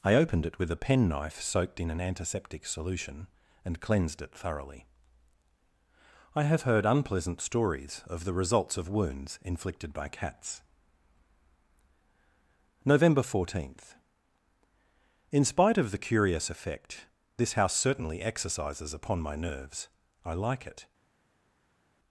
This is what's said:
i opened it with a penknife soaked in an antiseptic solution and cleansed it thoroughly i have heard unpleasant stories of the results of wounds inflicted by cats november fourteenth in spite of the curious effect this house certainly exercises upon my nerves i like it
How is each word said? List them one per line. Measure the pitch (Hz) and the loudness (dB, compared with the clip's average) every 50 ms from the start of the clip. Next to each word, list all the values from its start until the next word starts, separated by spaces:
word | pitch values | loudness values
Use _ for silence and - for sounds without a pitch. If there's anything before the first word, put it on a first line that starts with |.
| - | 4
i | 98 107 | 4 4
opened | 135 165 160 - 85 76 | 4 4 4 2 0 0
it | 85 - | -2 -2
with | - 92 80 | -2 -2 -2
a | 85 | -2
penknife | - - - 135 131 113 87 76 71 73 78 - - | -4 2 2 4 4 4 4 2 -2 -4 -8 -10 -8
soaked | - - - 98 90 - - - | -8 -2 0 0 0 0 -4 -6
in | 87 80 | -6 -4
an | 80 82 | -4 -2
antiseptic | 90 92 90 - 90 - - 98 - - - 76 - | -4 -4 -4 -4 -6 -6 -6 -8 -8 -10 -14 -12 -10
solution | - - - 80 90 92 87 - - 69 73 90 - _ _ _ _ _ _ _ | -10 -10 -6 -6 -4 -4 -4 -6 -10 -12 -14 -16 -16 _ _ _ _ _ _ _
and | 90 82 - | -8 -8 -6
cleansed | - - 110 101 87 78 71 - | 0 2 2 2 2 2 -2 -8
it | 73 - - | -14 -14 -14
thoroughly | - - 90 78 71 67 69 69 - - _ _ _ _ _ _ _ _ _ _ _ _ _ _ _ _ _ _ _ _ _ _ _ _ _ _ - - _ _ | -8 -6 -6 -6 -6 -8 -12 -16 -18 -20 _ _ _ _ _ _ _ _ _ _ _ _ _ _ _ _ _ _ _ _ _ _ _ _ _ _ -20 -20 _ _
i | 151 147 | 0 4
have | 147 160 156 - | 4 4 4 4
heard | 131 113 107 98 | 4 4 6 6
unpleasant | 107 127 147 139 - 101 90 80 90 85 - | 6 4 4 2 2 -2 -2 0 -2 -6 -4
stories | - - - 120 117 98 80 67 67 71 - - - | -6 -2 0 2 2 2 0 -2 -6 -12 -14 -16 -10
of | - 87 82 85 | -10 -10 -6 -4
the | 98 87 | -2 0
results | 92 95 90 120 107 90 - - | 0 0 4 2 2 2 0 -6
of | 98 85 87 | -6 -6 -2
wounds | 101 107 98 76 67 67 69 71 - - - | 0 0 0 0 -2 -6 -10 -12 -14 -12 -6
inflicted | 92 87 - - 95 - _ - 78 71 | -6 -6 -4 -4 -6 -6 _ -12 -10 -8
by | 76 71 | -8 -8
cats | 71 - - - 73 - _ - - - - _ _ _ _ _ _ _ _ _ _ _ _ _ _ _ _ _ _ _ _ _ _ _ _ _ _ _ _ _ _ _ _ _ _ _ _ _ _ _ _ _ _ _ _ _ | -8 -8 -6 -8 -8 -8 _ -14 -14 -14 -14 _ _ _ _ _ _ _ _ _ _ _ _ _ _ _ _ _ _ _ _ _ _ _ _ _ _ _ _ _ _ _ _ _ _ _ _ _ _ _ _ _ _ _ _ _
november | 131 147 139 165 170 151 135 | 4 6 8 8 8 6 6
fourteenth | 123 - - 101 90 - - 95 71 65 - - - - - _ _ _ _ _ _ _ _ _ _ _ _ _ _ _ _ _ _ _ _ _ _ _ _ _ _ _ | 2 2 0 0 0 0 -2 -4 -6 -6 -12 -18 -20 -20 -20 _ _ _ _ _ _ _ _ _ _ _ _ _ _ _ _ _ _ _ _ _ _ _ _ _ _ _
in | - 143 139 | 4 4 4
spite | - - - 175 214 226 | 4 6 6 6 6 6
of | 208 139 104 | 4 2 0
the | 98 98 | -2 -6
curious | - - 113 110 104 95 85 78 - - | -2 2 4 4 4 4 2 0 -2 -6
effect | 78 - - 85 73 - _ _ - - - _ _ _ _ _ _ | -8 -8 -8 -8 -8 -8 _ _ -18 -18 -18 _ _ _ _ _ _
this | - 120 - - | -2 -2 0 2
house | 110 101 92 - | 2 2 2 2
certainly | - - 131 139 - - 78 80 90 | 2 2 2 0 0 -4 -6 -6 -4
exercises | - 113 - - - 85 - - 73 73 71 - 80 73 78 | -6 -6 -6 -6 -6 -6 -4 -4 -4 -6 -6 -8 -10 -10 -10
upon | 76 - - 101 87 | -10 -4 -2 -2 -2
my | 80 73 73 | -2 -4 -4
nerves | 76 82 85 71 67 67 69 - - - _ _ _ _ _ _ _ _ | -4 -6 -6 -6 -8 -10 -12 -12 -14 -14 _ _ _ _ _ _ _ _
i | 82 82 | -8 -6
like | 90 101 117 131 127 - | -4 -2 -4 -4 -6 -8
it | - - - - _ _ _ _ _ _ _ _ _ _ _ _ _ _ _ _ _ _ _ _ _ _ _ _ _ | -16 -16 -18 -20 _ _ _ _ _ _ _ _ _ _ _ _ _ _ _ _ _ _ _ _ _ _ _ _ _